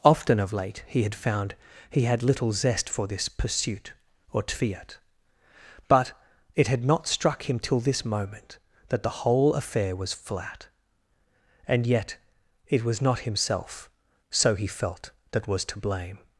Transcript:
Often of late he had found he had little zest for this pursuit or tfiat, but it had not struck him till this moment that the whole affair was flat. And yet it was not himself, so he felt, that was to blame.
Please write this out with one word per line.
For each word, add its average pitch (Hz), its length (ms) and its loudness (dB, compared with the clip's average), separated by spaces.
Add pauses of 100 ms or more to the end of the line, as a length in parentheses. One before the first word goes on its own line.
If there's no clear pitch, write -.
Often 135 360 6
of 98 120 -2
late 98 360 -6
he 123 160 0
had 104 100 -2
found 104 420 -2 (340)
he 131 140 0
had 117 200 2
little 123 280 2
zest 110 380 0
for 104 180 -4
this 101 220 -4
pursuit - 640 -6 (380)
or 107 100 0
tfiat, - 560 -6 (920)
but 127 260 6 (420)
it 143 120 4
had 120 160 0
not 143 240 2
struck - 420 0
him 123 100 0
till - 200 0
this 131 240 0
moment 104 540 -6 (320)
that 123 140 -2
the - 180 -4
whole 135 320 4
affair 101 420 -2
was 92 180 -6
flat. - 540 -10 (1000)
And 120 180 2
yet 120 320 0 (500)
it 120 160 0
was 117 180 -2
not 131 200 0
himself, - 720 -4 (400)
so - 240 4
he 101 120 -2
felt, - 440 -6 (220)
that 110 140 -2
was 95 200 -2
to - 120 -10
blame. 95 420 -6 (200)